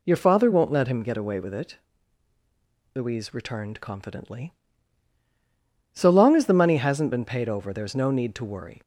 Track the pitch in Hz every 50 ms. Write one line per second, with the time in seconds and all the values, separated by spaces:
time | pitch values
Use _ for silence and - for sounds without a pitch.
0 | _ - 175 160 - 185 185 214 247 233 196 170 156 - 147 143 131 120 127 117
1 | 107 120 113 107 104 104 101 95 90 95 95 107 - - - _ _ _ _ _
2 | _ _ _ _ _ _ _ _ _ _ _ _ _ _ _ _ _ _ _ 135
3 | 120 120 117 113 104 - - 120 - - 123 107 107 104 107 - - - 101 98
4 | - 107 - - - - 107 120 135 175 _ _ _ _ _ _ _ _ _ _
5 | _ _ _ _ _ _ _ _ _ _ _ _ _ _ _ _ _ _ _ -
6 | - 180 175 190 214 269 320 320 269 - 190 180 175 170 160 139 120 143 139 147
7 | 156 135 123 120 117 - 123 123 120 113 107 101 95 98 98 107 107 101 - 135
8 | 131 135 135 127 120 117 101 - 120 104 101 92 85 - - - _